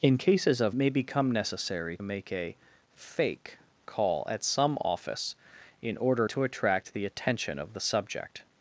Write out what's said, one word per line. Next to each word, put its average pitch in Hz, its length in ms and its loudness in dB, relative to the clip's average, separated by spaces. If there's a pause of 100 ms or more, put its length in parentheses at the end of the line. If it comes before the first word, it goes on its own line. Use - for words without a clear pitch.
In 131 160 8
cases 151 460 4
of 110 160 2
may 139 140 2
become 135 420 0
necessary 90 720 -4
make 98 300 -6
a 87 240 -4 (400)
"fake" - 600 -4 (280)
call 90 420 0
at 107 160 -4
some 143 380 2
office - 540 -4 (440)
in 113 180 -4
order 120 320 2
to 135 120 -2
attract 104 500 0
the 101 140 -4
attention 101 540 -2
of 107 140 -8
the - 60 -8
subject. - 640 -2 (180)